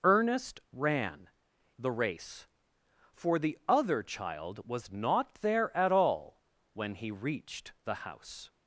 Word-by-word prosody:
Ernest 230 +7 +5
ran. 130 - -1 0.5
The 130 +2 -1
race. 115 -8 -3 0.6
For 170 -1 +1
the 155 -1 -1
other - - +5
child - - -7
was 120 -5 -6
not 125 - +1
there 220 -2 +1
at 185 +1 +4
all 190 -2 +3 0.3
when 105 -1 -4
he 110 +1 -7
reached 135 +9 -6
the - - -3
house. - - -11
150 Hz, 125 wpm, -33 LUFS, -, 0.6 s, Ernest